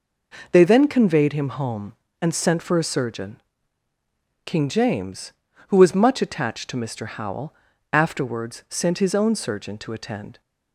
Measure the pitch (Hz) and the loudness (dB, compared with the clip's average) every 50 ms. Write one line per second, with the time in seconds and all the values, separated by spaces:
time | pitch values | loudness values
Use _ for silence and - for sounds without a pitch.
0 | _ _ _ _ _ _ - - - - - 180 175 165 220 262 294 294 - 254 | _ _ _ _ _ _ -20 -20 -10 4 6 6 8 8 8 6 6 4 4 2
1 | 233 185 165 151 147 147 147 151 143 135 113 139 143 127 113 104 101 98 - _ | 4 4 4 2 2 2 0 -2 -4 -4 -4 -6 -6 -4 -4 -6 -8 -12 -16 _
2 | _ _ _ _ 175 170 156 - - 190 165 170 - - 180 165 160 - - 156 | _ _ _ _ -4 -2 -2 0 0 0 0 0 -2 -2 -2 0 0 -2 -4 -4
3 | 127 117 107 - 98 98 120 _ _ _ _ _ _ _ _ _ _ _ _ _ | -4 -4 -6 -10 -12 -12 -12 _ _ _ _ _ _ _ _ _ _ _ _ _
4 | _ _ _ _ _ _ _ _ _ - - 165 143 135 - 214 240 254 170 104 | _ _ _ _ _ _ _ _ _ -4 -2 -2 -2 0 0 0 0 0 0 -2
5 | 90 95 92 - - - _ _ _ _ _ _ - _ - 190 185 165 - 185 | -4 -8 -10 -14 -16 -18 _ _ _ _ _ _ -8 _ 6 6 6 8 6 4
6 | 214 254 262 - 202 - - - 135 113 - - - - - 127 113 110 - - | 4 4 4 2 -4 -4 -4 -6 -6 -6 -6 -8 -12 -8 -6 -6 -6 -8 -8 -12
7 | 117 104 - - 110 101 95 113 135 156 _ _ _ _ _ _ _ _ - 151 | -12 -12 -10 -8 -8 -8 -6 -8 -10 -12 _ _ _ _ _ _ _ _ 0 0
8 | 160 165 - - 143 120 117 117 113 120 - - _ _ - - - 170 175 - | 0 0 -2 -6 -6 -6 -4 -8 -8 -10 -12 -16 _ _ -8 -2 -2 -2 0 0
9 | 196 185 - 202 214 226 220 - - - 104 101 - - 101 107 - - 113 107 | 0 0 0 0 0 0 0 -2 -4 -6 -6 -6 -8 -12 -12 -12 -10 -10 -10 -10
10 | - - 110 104 107 - 123 _ _ _ _ _ _ _ | -10 -10 -10 -10 -10 -14 -18 _ _ _ _ _ _ _